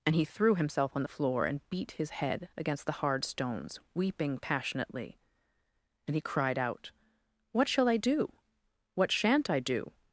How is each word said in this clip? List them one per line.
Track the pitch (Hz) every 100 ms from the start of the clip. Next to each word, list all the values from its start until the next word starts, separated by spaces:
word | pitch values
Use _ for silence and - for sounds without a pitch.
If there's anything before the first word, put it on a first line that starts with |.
And | -
he | 160
threw | 156 - 220
himself | 180 151 - 139
on | 139
the | 139
floor | - 139 127 78
and | 143 _
beat | 185 -
his | - 151
head | - 139 - 175 -
against | 160 147 -
the |
hard | 151 147 135
stones, | - - 127 107 69 - _
weeping | 175 190 - 147 131
passionately. | - 143 - 135 - 131 107 - _ _ _ _ _ _ _ _ -
And | 151
he |
cried | - 156 131 131
out, | 123 - - _ _ _ _ _ _
'What | 220 277
shall | - 247
I | 233
do? | 240 294 - _ _ _ _ _ _
What | - 185
shan't | - 214 285 -
I | 143
do?' | 127 117 - _ _